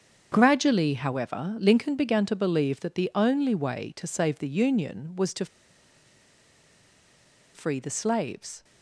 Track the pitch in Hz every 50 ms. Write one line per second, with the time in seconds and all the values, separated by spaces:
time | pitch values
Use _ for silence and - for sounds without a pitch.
0 | _ _ _ _ _ _ - 202 240 262 285 262 - 285 247 185 160 147 139 120
1 | 147 139 127 135 120 - - 113 135 180 214 160 180 196 226 233 - 302 285 262
2 | 294 226 226 214 202 - 220 196 208 185 170 156 147 135 135 - - 175 _ 190
3 | 180 170 - 196 214 240 269 285 285 262 220 160 143 131 120 - - - - -
4 | - - - - 170 156 143 - 151 139 139 185 233 269 269 226 147 - - 104
5 | 135 165 180 185 190 175 - - 190 - _ _ _ _ _ _ _ _ _ _
6 | _ _ _ _ _ _ _ _ _ _ _ _ _ _ _ _ _ _ _ _
7 | _ _ _ _ _ _ _ _ _ _ _ - - 165 143 131 - 143 - -
8 | - 220 233 226 165 120 - - - - - - _ _ _ _